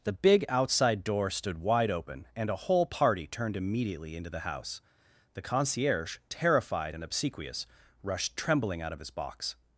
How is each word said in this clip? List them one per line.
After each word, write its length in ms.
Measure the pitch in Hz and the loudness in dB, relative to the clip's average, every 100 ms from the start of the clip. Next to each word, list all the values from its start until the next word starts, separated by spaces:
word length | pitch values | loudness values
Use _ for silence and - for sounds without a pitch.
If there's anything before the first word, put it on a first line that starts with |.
The 100 | - | -4
big 320 | 98 190 202 - | 2 6 6 4
outside 540 | 127 131 - 123 104 | 2 2 4 4 4
door 260 | 92 104 95 | 0 0 0
stood 300 | - 104 82 | -2 -4 -2
wide 320 | 90 117 113 | 2 4 4
open, 340 | 87 78 67 - | 0 -4 -12 -10
and 140 | - 107 | -4 -4
a 60 | |
whole 320 | 95 - 180 170 | -4 2 2 2
party 400 | - 135 95 73 | 4 4 4 -4
turned 280 | - 113 | -4 -4
immediately 600 | 98 95 113 113 78 80 | -2 -2 0 -2 -4 -8
into 160 | 82 85 | -8 -8
the 80 | 82 | -6
house. 420 | 85 69 - - _ _ _ _ _ | -6 -6 -8 -12 _ _ _ _ _
The 80 | - | -12
concierge, 760 | - 127 143 - 139 92 80 - _ | -2 0 0 0 0 0 -4 -10 _
terrified 680 | - 170 143 - 85 78 | -2 4 4 2 -4 -4
and 100 | 82 | -6
obsequious, 640 | 82 - 143 - 69 - - - - _ | -6 -2 -4 -4 -8 -8 -12 -16 -20 _
rushed 360 | 98 92 - - | -4 -2 -2 -4
trembling 440 | - 151 107 85 | 2 2 2 -2
out 120 | 80 | -6
of 60 | 78 | -8
his 120 | 76 | -8
box. 460 | - 73 - - - _ | -8 -8 -8 -10 -10 _